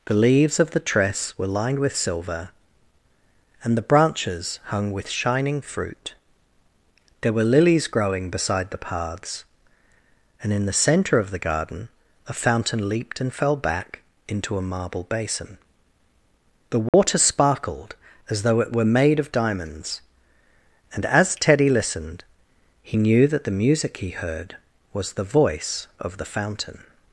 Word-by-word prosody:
The 115 - -2
leaves 135 +9 +5
of 165 -1 +3
the 165 - 0
tress 100 -10 0
were 95 - -3
lined 105 +8 -2
with 140 -3 -1
silver, 85 +1 -3 1.1
and 115 0 +1
the 115 -1 -4
branches 145 - +2
hung 100 -1 -3
with 100 +1 -7
shining 135 +4 -1
fruit. - - -9 1.1
There 115 - +1
were 110 0 +1
lilies 155 +6 +5
growing 95 -5 -2
beside 95 -2 -2
the - - -9
paths, 85 0 -7 1.0
and 105 - -3
in 100 -1 -1
the 100 - -3
centre 170 - +4
of 100 - -3
the 90 -2 -7
garden 80 -1 -5 0.4
a - - -9
fountain 115 -3 0
leaped 115 +5 -5
and 130 0 -2
fell 145 +2 0
back 140 - -5 0.3
into 105 0 -4
a 95 0 -5
marble 90 -1 -7
basin. 110 +3 -5 1.1
The 120 - +1
water 180 - +4
sparkled 140 -3 +2 0.3
as 110 -2 -3
though 115 +1 +3
it 120 - -1
were 115 -1 +2
made 135 +7 +5
of 150 0 -3
diamonds, 95 -10 -3 0.9
and - - -4
as 185 +7 +5
Teddy 145 -3 +5
listened 90 - -2 0.6
he - - -5
knew 110 +5 +6
that 150 -1 -2
the 100 0 -3
music 145 +8 +1
he 95 -3 -7
heard 80 -3 -8 0.4
was 95 -1 -5
the 100 +2 -6
voice 145 - +1
of - - -9
the - - -7
fountain. 105 0 -7
110 Hz, 150 wpm, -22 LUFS, 95-140 Hz, 1.1 s, knew